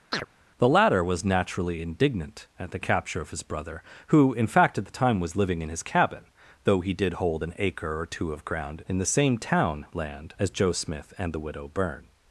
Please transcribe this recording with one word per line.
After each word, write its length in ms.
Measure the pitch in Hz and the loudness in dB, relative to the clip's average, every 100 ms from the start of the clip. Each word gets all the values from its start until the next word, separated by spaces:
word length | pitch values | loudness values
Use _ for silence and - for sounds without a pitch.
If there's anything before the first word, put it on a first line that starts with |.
| _ 220 - _ _ _ | _ -8 -8 _ _ _
The 100 | 123 | 6
latter 340 | 170 220 101 | 6 6 4
was 220 | 87 87 | 2 0
naturally 580 | 98 92 87 - 87 82 | 2 2 2 -2 -2 -2
indignant 640 | 82 80 143 107 76 - - _ | -6 0 2 2 -6 -12 -20 _
at 100 | 90 | -10
the 80 | 90 | -8
capture 420 | - 95 - 90 | 0 0 0 -8
of 100 | 78 | -8
his 120 | - | -10
brother, 400 | - 78 76 80 - - - | -8 -8 -8 -12 -16 -20 4
who, 240 | 156 135 | 6 6
in 120 | 120 107 | 4 2
fact, 320 | 180 160 - | 4 4 2
at 60 | |
the 80 | 98 | -8
time 260 | - 127 104 | 0 2 2
was 160 | 85 | 0
living 280 | 95 95 85 | 0 0 0
in 60 | 78 | -4
his 140 | - | -8
cabin, 420 | - 180 165 85 - _ - _ | -2 2 2 0 -18 _ -20 _
though 180 | - 92 | 2 2
he 120 | 90 | 2
did 220 | 87 95 | 0 -2
hold 300 | 85 90 80 | 0 -2 -2
an 120 | 85 - | -6 -2
acre 420 | 98 - 80 78 | -4 -2 -6 -6
or 60 | |
two 300 | 82 - 85 | -8 -6 -6
of 100 | 73 | -6
ground 400 | - 82 73 78 - | -6 -6 -6 -10 -4
in 120 | 92 | -2
the 80 | 92 | 0
same 320 | - 143 117 | 2 2 0
town 480 | - 175 101 76 - | 0 0 0 -4 -8
land 400 | 85 76 71 78 - | -8 -8 -8 -16 -4
as 120 | 98 | -2
Joe 220 | - 95 | 2 0
Smith 420 | 82 - 76 - - | 0 -6 -8 -10 -6
and 160 | 87 | -6
the 80 | 80 | -4
widow 280 | 76 73 71 | -8 -10 -8
Byrne. 400 | 98 90 64 - _ _ | -4 -4 -6 -16 _ _